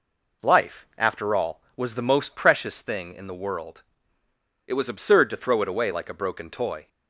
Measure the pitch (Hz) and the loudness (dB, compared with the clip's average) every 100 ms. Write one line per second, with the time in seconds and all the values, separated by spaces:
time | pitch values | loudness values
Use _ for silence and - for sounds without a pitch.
0 | _ _ _ _ 120 170 87 - _ - | _ _ _ _ 4 4 4 -14 _ 0
1 | 110 - 104 101 82 - _ - 123 113 | 0 0 0 0 0 -6 _ -6 -6 -4
2 | 120 139 - - 180 143 107 - - 104 | 0 0 0 2 4 4 -2 -8 -6 -6
3 | 87 90 98 90 98 90 80 - _ _ | -8 -14 -12 -8 -4 -6 -8 -18 _ _
4 | _ _ _ _ _ _ - 127 120 101 | _ _ _ _ _ _ -6 -4 -4 -4
5 | - 196 123 107 - 117 95 95 113 85 | 4 6 6 0 0 2 2 0 -2 -2
6 | - 85 95 87 82 - 117 78 - _ | -8 -6 -6 -6 -14 -6 -6 -6 -12 _